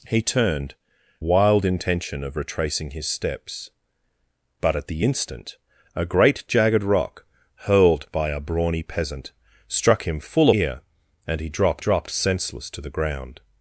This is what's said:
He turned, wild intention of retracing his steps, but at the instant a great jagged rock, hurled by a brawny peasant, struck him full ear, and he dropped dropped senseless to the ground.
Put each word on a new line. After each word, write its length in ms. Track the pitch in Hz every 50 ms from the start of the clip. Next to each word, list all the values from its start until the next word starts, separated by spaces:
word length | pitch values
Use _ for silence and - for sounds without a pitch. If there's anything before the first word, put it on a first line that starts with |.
| _
He 140 | - 110 113
turned, 540 | 110 - - 127 117 98 78 71 71 67 - _ _ _ _ _ _ _ _ _
wild 440 | 78 82 87 95 101 104 104 104 92
intention 600 | 92 92 87 - 92 90 87 - - - 69 69
of 120 | 69 67
retracing 560 | 76 - - - - 80 76 - - 80 73
his 160 | 71 78 78
steps, 640 | - - - - 82 69 - _ - - - - - _ _ _ _ _ _ _ _ _ _ _ _ _ _ _ _ _ _
but 160 | - 82 76
at 120 | 76 71
the 180 | - 80 78 104
instant 540 | 123 127 - - - 71 57 - - - _ _ _ _ _ _ _ _
a 120 | 87 87
great 380 | 87 - 90 104 139 139 - - -
jagged 340 | 123 117 110 110 110 107
rock, 440 | 101 101 101 90 65 - _ - _ _ _ _ _ _ _
hurled 540 | _ - - 101 98 92 87 80 71 - _
by 200 | - 82 78 76
a 100 | 73 73
brawny 420 | 71 80 82 82 85 85 82 82
peasant, 500 | 82 - - 87 80 76 76 67 - - _ _ _ _ _ _ _ _
struck 400 | - - - 117 110 - - 87
him 120 | 80 78
full 300 | - - - 160 156 135 107
ear, 260 | 107 85 71 64 - _ _ _ _ _ _ _ _ _
and 140 | - 80 76
he 80 | 80 78
dropped 340 | 76 - 98 87 80
dropped 320 | - - 104 101 85 - -
senseless 600 | - - - 95 92 90 - - - 58 - -
to 100 | - -
the 80 | 76 76
ground. 520 | 71 80 78 76 73 67 65 64 62 - _ _ _ _